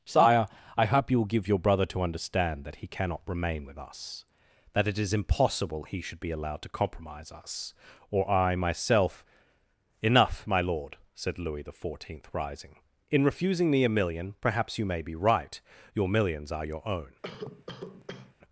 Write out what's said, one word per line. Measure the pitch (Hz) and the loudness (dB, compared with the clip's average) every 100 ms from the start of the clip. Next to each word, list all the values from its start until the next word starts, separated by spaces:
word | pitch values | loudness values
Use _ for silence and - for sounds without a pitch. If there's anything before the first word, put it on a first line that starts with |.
Sire, | - 160 117 117 107 - - - | 2 6 8 6 2 -6 -6 0
I | |
hope | 110 139 - | 4 2 2
you | 127 | 0
will | |
give | 104 113 98 | 2 0 2
your | 98 | 2
brother | 101 98 95 | 4 4 2
to | 92 | 0
understand | 90 82 - 95 87 73 | -2 -2 -2 0 0 -2
that | 73 - | -10 -12
he | - | -14
cannot | - 92 82 - | -4 -4 -4 -6
remain | 87 85 80 | -4 -2 -4
with | 69 69 | -8 -14
us; | 69 - - - _ _ _ _ _ | -16 -14 -14 -16 _ _ _ _ _
that | 110 104 | -2 0
it | 101 | -2
is | 101 | 0
impossible | 107 98 - 131 - 87 78 | -2 0 2 2 2 -4 -6
he | - 92 | -6 -8
should | - 82 | -8 -8
be | 87 | -6
allowed | 78 76 76 | -4 -6 -8
to | - | -10
compromise | - 104 - 80 76 78 | -2 -2 -4 -14 -14 -16
us; | - - - - _ - - _ | -18 -14 -12 -12 _ -20 -20 _
or | 101 95 | -2 2
I | 95 92 | 4 4
myself," | 90 87 85 - 113 90 - _ _ _ _ _ _ _ _ | 2 0 -2 2 4 4 -2 _ _ _ _ _ _ _ _
"Enough, | 110 123 110 - - | 4 6 6 2 0
my | 92 | 2
lord," | 90 82 71 - - | 2 -2 -6 -14 -20
said | - - 87 | -6 -6 -4
Louis | 82 73 | -4 -6
the | 73 | -10
Fourteenth., | - 87 73 - 78 - | -8 -8 -8 -12 -16 -8
rising. | 87 73 73 73 71 _ _ _ | -6 -6 -8 -16 -20 _ _ _
"In | 147 | 2
refusing | 139 - 185 175 170 | 2 2 -2 2 2
me | 135 | 4
a | 123 | 4
million, | 107 90 82 92 - | 2 0 -2 -8 -2
perhaps | 123 107 - - | -2 0 -4 -4
you | 101 | -2
may | 85 | -2
be | 78 | -4
right; | 80 101 107 71 - _ - - | 0 2 2 -2 -16 _ -20 -8
your | 110 92 | -2 2
millions | 110 98 78 76 | 2 2 -2 -6
are | 78 | -6
your | 78 78 110 | -4 -6 -4
own. | 90 69 _ - - - - - - 185 - - - - _ - | -4 -6 _ -16 -12 -14 -14 -18 -14 -14 -14 -16 -16 -18 _ -20